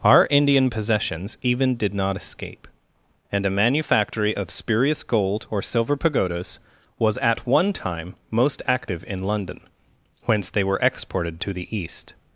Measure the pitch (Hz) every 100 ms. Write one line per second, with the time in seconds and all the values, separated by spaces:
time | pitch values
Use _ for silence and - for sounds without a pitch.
0 | 104 139 190 143 143 139 131 113 107 107
1 | - 80 98 - 127 123 131 120 104 101
2 | 98 95 - - 87 - - _ _ _
3 | _ _ _ 101 98 98 110 147 - 120
4 | 104 - 104 107 95 - - 110 139 151
5 | - 113 95 104 - 104 - 117 117 143
6 | 165 139 92 87 92 - _ _ _ _
7 | 110 104 123 113 - 143 190 185 92 82
8 | 85 - _ 113 139 - - 127 - 85
9 | - 95 95 107 90 - - _ _ _
10 | _ _ - 107 - 104 98 98 127 -
11 | - 95 85 82 - 92 87 110 85 -
12 | - - _